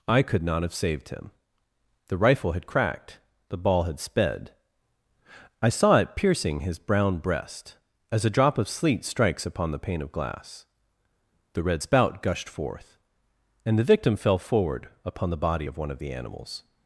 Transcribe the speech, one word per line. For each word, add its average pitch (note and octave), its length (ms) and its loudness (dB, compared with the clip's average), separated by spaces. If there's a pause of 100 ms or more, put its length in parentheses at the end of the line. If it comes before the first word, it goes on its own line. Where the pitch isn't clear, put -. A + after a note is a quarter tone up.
I B2 160 4
could F#2 200 0
not E2 200 0
have E2+ 100 -4
saved D#2 360 -4
him. - 220 -12 (760)
The F#2+ 100 -4
rifle G#2+ 360 2
had E2+ 140 -6
cracked, - 520 -4 (300)
the G2+ 80 -6
ball F2+ 260 2
had D#2+ 160 -4
sped. C2 520 -2 (1080)
I A#2 80 4
saw G3 300 6
it - 160 -2
piercing F2 460 0
his E2 180 -4
brown G2 400 2
breast, - 560 -4 (360)
as A2 140 0
a A2+ 40 4
drop C3+ 280 4
of G#2 100 0
sleet - 380 0
strikes - 400 0
upon E2 260 -2
the C#2+ 80 -4
pane E2+ 220 -4
of C#2 100 -8
glass; - 540 -8 (880)
the E2+ 80 -4
red E2 220 -2
spout A#2+ 420 2
gushed F2+ 240 -4
forth, - 500 -10 (680)
and A2 120 2
the A#2+ 120 2
victim G#3+ 260 4
fell F#2+ 240 2
forward E2 500 -2 (140)
upon F2+ 280 -6
the D#2+ 120 -4
body E2 240 -2
of C#2+ 140 -10
one D2+ 100 -6
of C#2 80 -8
the C#2 160 -8
animals. - 500 -12 (240)